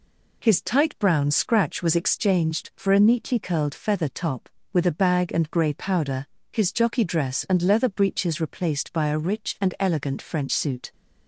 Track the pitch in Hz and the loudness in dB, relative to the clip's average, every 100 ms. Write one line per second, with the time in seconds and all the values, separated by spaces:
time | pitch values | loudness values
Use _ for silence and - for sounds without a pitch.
0 | _ _ _ _ 233 175 - 254 320 - | _ _ _ _ 0 2 0 0 0 0
1 | 202 156 143 - - 226 160 - 170 170 | 0 2 2 -2 0 0 0 -2 0 0
2 | - - 202 185 160 160 - _ 196 196 | -2 -2 0 2 0 -4 -10 _ 2 4
3 | 208 240 - 240 - 170 147 - - 202 | 6 4 0 -4 -2 -2 -2 -4 -4 -2
4 | 147 - 165 131 - - - 180 170 156 | -2 -2 -4 -4 -10 -20 -4 0 0 0
5 | 185 180 175 - 160 170 156 147 - 185 | 2 2 0 -2 0 0 -2 -2 -2 -2
6 | 143 135 139 - _ - 190 - 233 - | 0 -4 -6 -18 _ -2 -2 0 0 0
7 | 190 165 131 - - 180 175 220 240 - | 0 0 -2 -4 -2 0 2 2 2 0
8 | 196 - 170 151 160 - 175 143 - 160 | -2 0 -4 -2 -6 -4 -4 -4 -4 -2
9 | 151 151 160 214 - - 190 - 196 160 | 0 0 -2 -4 -6 -2 -4 0 -2 0
10 | 143 135 - 156 135 - 147 127 - _ | -2 -6 -4 -4 -4 -4 -4 -6 -10 _
11 | _ _ | _ _